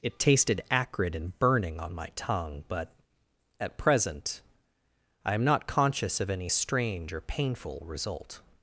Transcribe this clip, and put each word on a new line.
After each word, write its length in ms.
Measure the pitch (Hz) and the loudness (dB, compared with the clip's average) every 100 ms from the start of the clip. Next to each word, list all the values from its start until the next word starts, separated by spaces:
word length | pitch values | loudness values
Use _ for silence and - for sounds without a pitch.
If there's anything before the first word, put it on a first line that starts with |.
It 160 | 120 - | -6 2
tasted 460 | 151 139 - 98 - | 4 6 4 0 2
acrid 420 | 127 131 - 90 | 0 0 -2 -2
and 240 | 82 85 - | -2 -6 2
burning 420 | 127 127 87 80 | 4 4 0 -6
on 140 | 82 | -8
my 160 | 87 80 | -8 -8
tongue, 480 | - - 101 78 73 - | -6 -2 -2 -2 -8 -6
but 260 | 90 - _ _ _ _ _ _ _ | -6 -6 _ _ _ _ _ _ _
at 180 | 104 - | -8 0
present 640 | 156 135 90 76 - - _ _ _ _ _ _ _ _ | 4 4 2 -4 -8 -10 _ _ _ _ _ _ _ _
I 120 | - | -2
am 80 | 107 | 2
not 240 | 127 147 - | 2 2 2
conscious 520 | - 139 - 101 - | 2 2 2 0 0
of 100 | 98 | 0
any 200 | 92 87 | -2 0
strange 680 | - - 131 117 92 82 | 0 0 0 0 -4 -6
or 80 | 82 | -8
painful 640 | - - 139 123 80 69 | -6 -2 -2 -2 -6 -10
result. 560 | 82 80 107 90 - - - - | -8 -4 -4 -4 -10 -18 -18 -20